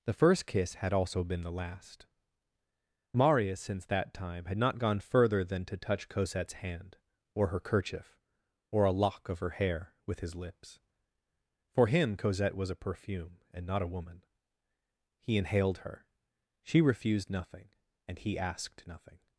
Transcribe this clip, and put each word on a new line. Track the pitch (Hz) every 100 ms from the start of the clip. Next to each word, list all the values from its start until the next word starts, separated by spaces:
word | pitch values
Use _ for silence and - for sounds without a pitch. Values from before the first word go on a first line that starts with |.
The | -
first | - 165 185 -
kiss | 101 90
had | - 95
also | 98 92 95
been | 87 90
the | 85
last. | 87 87 92 - - - _ _ _ _ _ _ _ _ _ _
Marius, | 120 143 143 98 92
since | - 95
that | - 98 -
time, | - 90 87
had | 85 98
not | 123 117
gone | 117 101
further | - 127 117 101
than | 90 92
to | 90 92
touch | - 101 -
Cosette's | - 95 92 87
hand, | - 90 87 90 - _ _ _
or | 107 98
her | 90
kerchief, | - 107 - 90 - _ _ _ _ _ _
or | 107
a | 98
lock | 92 101 - -
of | 87
her | 90
hair, | - 95 82 90 _ -
with | 87
his | 87
lips. | 85 87 _ - - _ _ _ _ _ _ _ _ _
For | - 110
him, | 160 135 101
Cosette | 107 98 101
was | 95 95
a |
perfume | 92 98 87 - 95 85 87 _
and | 87
not | 87 98
a | 87
woman. | 90 85 90 _ _ _ _ _ _ _ _ _ _
He | - 107
inhaled | 90 101 95 90
her. | - - _ _ _ _ _ _
She | - 160
refused | 151 113 110 104 -
nothing, | 98 87 95 - _ _ _ -
and | 85
he | 107 90
asked | 92 110 - - -
nothing. | 80 - - _